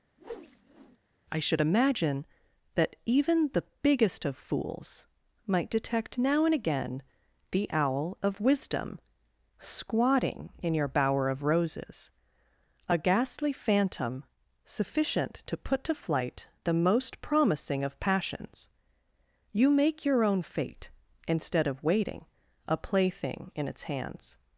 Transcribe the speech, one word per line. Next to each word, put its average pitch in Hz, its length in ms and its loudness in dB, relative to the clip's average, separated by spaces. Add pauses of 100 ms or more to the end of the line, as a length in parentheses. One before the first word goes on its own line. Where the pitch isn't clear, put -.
(1300)
I 160 80 -4
should 151 220 -2
imagine 165 640 2 (480)
that - 300 0
even 294 480 2
the 170 120 0 (180)
biggest 247 420 2
of 139 120 -2
fools - 720 -6 (400)
might 185 240 0
detect 226 480 -2
now 285 260 2
and 320 100 4
again 139 480 -2 (480)
the 202 200 0
owl 151 520 0
of 196 180 -2
wisdom - 580 0 (600)
squatting 233 920 0 (120)
in 165 120 0
your 147 140 0
bower 135 400 2
of 135 140 -2
roses - 680 -2 (760)
a 175 80 4
ghastly 240 560 0
phantom 180 720 0 (400)
sufficient - 840 -2
to - 100 -4
put - 280 -2
to 320 100 -2
flight - 540 -4 (160)
the 165 100 2
most 185 480 2
promising 175 600 0
of 139 180 -4
passions. - 680 -4 (840)
You 247 180 4
make 294 340 2
your 269 180 4
own 202 200 2
fate, - 480 -6 (360)
instead 160 400 0
of 135 160 -4
waiting, 196 440 0 (400)
a 160 100 0
plaything 185 760 -2
in 147 120 -4
its 135 180 -10
hands. - 540 -8 (200)